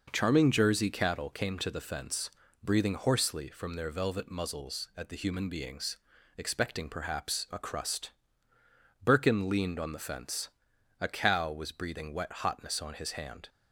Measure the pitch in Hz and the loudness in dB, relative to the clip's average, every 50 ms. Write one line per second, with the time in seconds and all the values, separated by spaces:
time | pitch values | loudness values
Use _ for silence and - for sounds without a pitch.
0 | _ - - - 104 107 135 156 156 139 - - 107 104 107 104 110 98 - - | _ -4 -2 2 4 6 8 8 8 8 8 8 8 6 6 4 2 0 2 2
1 | 98 87 85 76 73 - _ - 101 98 95 90 - 95 80 87 - - 85 71 | 2 2 2 0 -4 -6 _ -4 -4 -4 -2 -2 -4 -4 -4 -6 -6 -6 -6 -6
2 | - - - - - - _ _ _ _ _ _ - 98 101 107 101 101 92 - | -4 -4 -4 -4 -4 -6 _ _ _ _ _ _ 0 4 4 4 4 2 -2 2
3 | - 131 131 123 - - - 80 73 67 - - - 87 85 85 82 78 76 87 | 2 2 4 4 2 0 -2 -6 -8 -8 -10 -8 -6 -6 -4 -4 -4 -4 -2 -2
4 | 92 95 90 95 - - 92 87 85 - - 76 69 65 - - - _ _ - | -2 0 -2 -4 -6 -4 -4 -4 -4 -4 -4 -8 -8 -8 -8 -8 -8 _ _ -10
5 | 85 - 90 - - 95 90 92 98 90 85 80 67 64 69 69 - - - _ | -10 -8 -8 -2 -2 0 0 0 -2 -2 -4 -6 -6 -8 -8 -6 -6 -6 -8 _
6 | _ _ _ - _ _ _ - 87 - - - 120 - - - 80 76 - 80 | _ _ _ -20 _ _ _ -8 -6 -4 0 0 0 0 0 -6 -6 -4 -6 -6
7 | 78 82 78 76 - - - - - _ - - - - - 76 - - - - | -4 -2 -4 -4 -2 -4 -4 -4 -4 _ -10 -10 -8 -6 -6 -4 -4 -4 -4 -6
8 | - - _ _ _ _ _ _ _ _ _ _ _ _ _ _ _ _ _ _ | -6 -12 _ _ _ _ _ _ _ _ _ _ _ _ _ _ _ _ _ _
9 | - 120 135 139 139 139 113 101 95 92 101 101 95 92 87 82 82 80 78 78 | 4 6 6 6 6 4 4 4 2 2 2 2 2 2 0 -2 -4 -4 -6 -6
10 | - - 76 62 60 - - - - - _ _ _ _ _ _ _ _ _ _ | -6 -8 -8 -8 -6 -6 -6 -6 -6 -8 _ _ _ _ _ _ _ _ _ _
11 | 101 - - - - 104 98 90 82 78 78 76 80 - - - 92 85 80 78 | -4 -4 -2 2 4 4 4 4 0 -2 -4 -6 -8 -8 -8 -8 -8 -6 -6 -6
12 | 78 76 76 87 87 - - - - 92 - - - - - - 78 76 76 - | -8 -6 -4 -6 -6 -6 -6 -2 -2 -2 -2 -2 -6 -6 -6 -6 -6 -8 -8 -8
13 | 80 - - - 78 67 58 - - - _ _ _ _ | -8 -8 -6 -8 -8 -8 -12 -14 -18 -20 _ _ _ _